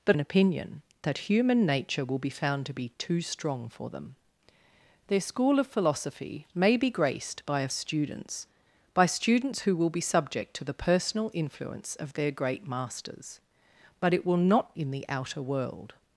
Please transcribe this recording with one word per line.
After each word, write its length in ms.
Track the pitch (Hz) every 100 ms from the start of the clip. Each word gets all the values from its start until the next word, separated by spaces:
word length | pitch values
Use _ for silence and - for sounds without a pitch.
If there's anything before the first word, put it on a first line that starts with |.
But 140 | -
an 100 | 147
opinion 600 | 143 190 190 139 - - _ _
that 260 | - 143 -
human 360 | 214 254 240
nature 400 | 185 139 - -
will 140 | 131 131
be 120 | 139
found 340 | - 147 139
to 80 | 135
be 160 | 135 123 -
too 240 | - 170
strong 480 | 165 - 156 131 117
for 200 | - 117
them. 260 | - - 135 _ _ _ _ _ _ _ _ _
Their 120 | 196
school 380 | - - 254 277
of 80 | 269
philosophy 800 | 226 165 143 139 - 139 151 -
may 220 | 175 190 240
be 120 | 262
graced 560 | 202 143 123 - -
by 160 | - 143
a 80 | 135
students, 720 | - - 156 143 - - - - _ _ _ _
by 120 | - 180
students 560 | - - 240 269 220
who 140 | - 175
will 140 | 170
be 100 | 170
subject 540 | - 175 143 120 101
to 100 | -
the 100 | 143
personal 560 | - - 180 - 214 220
influence 600 | 170 151 - 135 - - -
of 180 | 147
their 180 | 147 147
great 360 | 135 131 135 156
masters, 720 | 127 127 - - - - - _ _ _ _ - _
but 140 | 180
it 120 | 180 180
will 120 | 175
not 360 | 180 214 -
in 160 | - 143
the 140 | 139 -
outer 340 | 135 131 151
world. 520 | 131 139 127 85 - - _